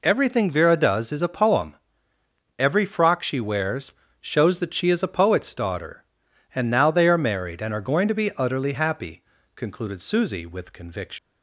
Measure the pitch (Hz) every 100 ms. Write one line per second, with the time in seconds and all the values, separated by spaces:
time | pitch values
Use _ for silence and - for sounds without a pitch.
0 | 156 220 269 240 202 143 170 165 139 101
1 | 117 147 170 - 220 143 80 - _ _
2 | _ _ _ _ _ - 139 185 196 -
3 | 165 170 - 135 107 104 95 127 - _
4 | _ _ - - 165 175 170 - 175 175
5 | 185 - 202 185 - - 101 90 80 -
6 | _ _ _ _ _ 135 120 123 151 160
7 | 170 170 131 98 90 87 110 107 101 156
8 | 202 214 214 - 127 131 135 131 160 156
9 | 85 78 _ _ _ - 110 - 107 98
10 | - 226 202 95 82 90 87 - 85 92
11 | 92 - _ _